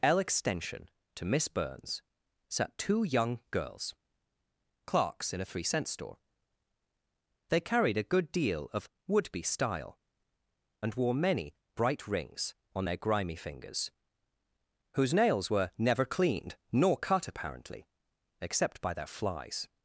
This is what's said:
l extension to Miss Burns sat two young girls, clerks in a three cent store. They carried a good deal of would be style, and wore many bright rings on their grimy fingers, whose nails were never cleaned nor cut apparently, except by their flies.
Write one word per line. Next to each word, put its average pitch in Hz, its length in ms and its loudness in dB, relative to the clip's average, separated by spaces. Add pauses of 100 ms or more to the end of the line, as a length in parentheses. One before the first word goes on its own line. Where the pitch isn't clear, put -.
l 151 140 6
extension - 720 -2 (240)
to - 120 -8
Miss 131 220 2
Burns - 540 -4 (480)
sat - 280 -4
two 220 260 2
young 120 360 2 (120)
girls, - 420 -4 (920)
clerks - 440 0
in 92 100 -2
a 95 40 -2
three 87 180 -6
cent - 240 -2
store. - 300 -10 (1300)
They 170 100 4
carried 175 380 2
a 107 140 -2
good 180 200 2
deal 92 420 0
of - 160 -4 (180)
would 202 240 2
be 85 120 -4
style, 92 560 -2 (840)
and 107 140 -2
wore 123 180 2
many 135 400 0 (220)
bright 120 320 0
rings - 480 -2 (200)
on 95 120 -2
their 87 100 0
grimy 98 400 0
fingers, - 560 -8 (1000)
whose 135 200 2
nails 180 380 4
were 98 280 2
never 120 280 4
cleaned - 520 0 (140)
nor 151 260 6
cut - 300 0
apparently, - 600 -10 (560)
except - 400 -2
by 90 100 0
their 78 160 -6
flies. 82 600 -4 (160)